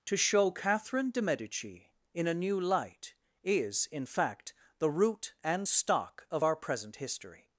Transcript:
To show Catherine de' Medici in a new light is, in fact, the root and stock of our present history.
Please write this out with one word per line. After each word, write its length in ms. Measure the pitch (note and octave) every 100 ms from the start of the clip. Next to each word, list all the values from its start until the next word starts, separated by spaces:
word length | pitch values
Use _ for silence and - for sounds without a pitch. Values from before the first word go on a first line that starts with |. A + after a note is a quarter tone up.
To 120 | - G3
show 340 | - G#3 G3
Catherine 600 | F#3 G3 G#3+ - C4 C4
de' 100 | A#3+
Medici 680 | G3+ C3 G#2+ - G#2+ F2 _ _ _
in 140 | E3+ E3+
a 60 |
new 260 | E3+ F#3 G3
light 560 | F3+ F#3 G#2 - - _ _ _
is, 440 | F#3+ G3 G#2+ G2+ -
in 140 | D3+
fact, 480 | B2+ - D3 G2 - _ _ _
the 100 | D#3
root 440 | D3+ A3 G#3 - _
and 260 | D#3 F3+ G3
stock 600 | - - E3 F#2+ - -
of 160 | D#3+
our 140 | D#3+ D#3
present 400 | - B2 G#2+ -
history. 540 | C3 - F#2 E2+ _